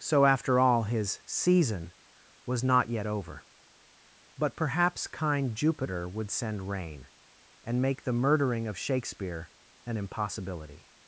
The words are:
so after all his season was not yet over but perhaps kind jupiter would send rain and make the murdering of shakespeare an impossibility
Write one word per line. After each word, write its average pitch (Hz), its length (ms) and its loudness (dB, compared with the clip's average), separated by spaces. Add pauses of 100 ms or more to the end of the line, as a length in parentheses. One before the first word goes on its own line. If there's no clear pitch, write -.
so 143 220 4
after 131 340 4
all 123 240 4
his 107 420 -2
season 113 640 2 (520)
was 120 200 -2
not 127 260 4
yet 110 160 -2
over 92 400 -4 (920)
but 139 180 -2
perhaps 165 540 -2
kind 139 480 -2
jupiter 95 520 0
would 104 220 -6
send 104 380 -4
rain 80 380 -6 (580)
and 123 160 0
make 135 240 -2
the 127 80 -2
murdering 127 560 2
of 101 80 -6
shakespeare 92 760 -4 (340)
an 117 120 -4
impossibility 92 920 -6 (180)